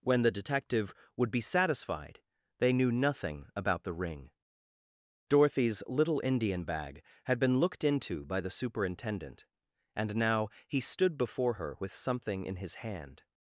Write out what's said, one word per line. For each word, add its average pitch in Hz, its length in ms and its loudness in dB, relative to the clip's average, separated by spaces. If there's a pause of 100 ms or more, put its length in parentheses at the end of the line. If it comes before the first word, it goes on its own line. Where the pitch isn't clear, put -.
When 123 200 4
the 117 80 6
detective 107 640 -2 (200)
would 120 140 0
be 120 120 0
satisfied 120 800 -2 (360)
they 127 160 4
knew 127 180 4
nothing 117 640 -2
about 95 280 0
the 92 100 -4
ring 80 380 -6 (1000)
Dorothy's 139 560 4
little 151 380 2
Indian 107 420 0
bag 78 380 -6 (220)
had 127 120 2
been 127 220 4
looked 170 240 0
into 131 420 0
by 92 160 -2
the 90 80 -6
superintendent, 98 960 -4 (500)
and 107 200 -2
now 110 340 2 (180)
he 139 140 -2
stood 180 360 0
before 123 360 0
her 78 260 -6
with 95 160 -6
something 113 520 -4
in 98 100 -4
his 90 200 -8
hand. 78 480 -10 (200)